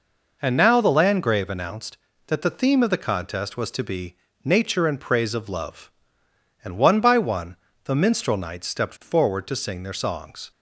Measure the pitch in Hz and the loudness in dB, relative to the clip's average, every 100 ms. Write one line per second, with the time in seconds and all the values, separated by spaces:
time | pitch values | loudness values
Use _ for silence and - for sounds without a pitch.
0 | _ _ _ _ 139 127 202 240 208 143 | _ _ _ _ -2 4 6 6 4 4
1 | 185 202 120 107 92 92 87 107 - - | 4 2 2 0 0 -4 -6 -8 -14 -18
2 | _ _ - 151 170 - 262 277 233 185 | _ _ -6 -2 -2 0 2 4 2 0
3 | - 95 87 98 101 - 113 - 107 90 | -2 -4 -4 -6 -6 -6 -6 -6 -6 -6
4 | 90 _ _ _ 131 196 - 185 165 139 | -8 _ _ _ 0 0 0 -2 -2 -2
5 | - 120 113 113 104 90 78 - - _ | 0 0 2 -4 -4 -6 -6 -12 -20 _
6 | _ _ _ _ _ _ 104 92 143 214 | _ _ _ _ _ _ -12 2 4 6
7 | 240 240 127 92 85 - _ _ - 135 | 4 2 0 -4 -6 -14 _ _ -4 0
8 | 196 233 - 101 85 87 - - 107 - | 2 0 -2 -2 -4 -8 -10 -4 -4 -4
9 | - 170 127 95 - 131 - 90 92 - | 0 2 2 0 -4 -6 -6 -8 -8 -4
10 | 107 82 76 - - _ | -4 -4 -10 -18 -18 _